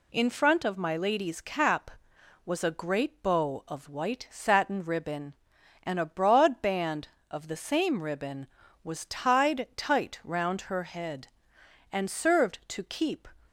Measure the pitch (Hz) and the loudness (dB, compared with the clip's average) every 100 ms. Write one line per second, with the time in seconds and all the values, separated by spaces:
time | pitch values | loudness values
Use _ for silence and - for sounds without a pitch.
0 | _ 233 240 - 294 330 233 190 170 160 | _ 0 0 4 4 4 0 -2 -2 0
1 | 196 214 185 165 - - 285 175 - - | 0 -2 -4 -8 -8 0 2 2 -4 -20
2 | _ _ - _ - 175 170 160 170 196 | _ _ -20 _ -6 -2 -2 -4 -2 0
3 | 302 _ 196 175 147 135 - 143 139 143 | 0 _ 0 2 0 -4 -10 -12 -10 -6
4 | 175 247 - - - 196 190 196 165 165 | -4 -6 -10 -6 4 4 4 -4 -2 -4
5 | 160 147 143 - _ _ _ _ - 180 | -4 -8 -10 -16 _ _ _ _ -4 -2
6 | 160 - 196 240 311 247 202 190 165 151 | -2 2 6 8 6 4 0 0 -2 -4
7 | - _ _ 147 156 160 - 294 370 240 | -8 _ _ -12 -8 -10 -2 0 0 0
8 | 156 143 139 139 135 _ - _ - - | -2 -4 -6 -8 -12 _ -20 _ -10 -10
9 | - - 254 254 294 269 226 - - 277 | -10 -2 2 4 4 0 -6 -10 0 0
10 | - - - 175 175 196 - 185 170 175 | 0 -10 -6 -2 -2 -2 -4 -6 -4 -8
11 | 170 139 - _ _ _ - _ _ 196 | -8 -8 -14 _ _ _ -20 _ _ -4
12 | 196 - 320 339 220 - - - - - | -4 0 2 4 2 -2 -12 -12 -10 -4
13 | 311 180 - - _ | -4 -4 -12 -20 _